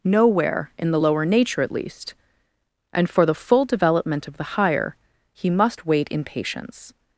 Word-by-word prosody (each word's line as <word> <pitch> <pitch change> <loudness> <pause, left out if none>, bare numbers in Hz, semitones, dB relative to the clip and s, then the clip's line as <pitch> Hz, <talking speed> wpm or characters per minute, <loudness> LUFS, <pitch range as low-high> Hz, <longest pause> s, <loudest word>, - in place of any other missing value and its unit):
Nowhere 195 -7 +2
in 165 0 -2
the 160 - +2
lower 155 0 +2
nature, 230 +8 +2
at - - -1
least; - - -9 0.8
and 175 0 +1
for 175 -3 +4
the 155 - +2
full 250 - +3
development 165 - 0
of 145 -1 -15
the 155 - -8
higher, 190 -9 0 0.4
he 180 - -3
must 205 -1 +1
wait 150 -2 +1
in 150 - -4
patience. - - -9
170 Hz, 165 wpm, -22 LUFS, 155-205 Hz, 0.8 s, for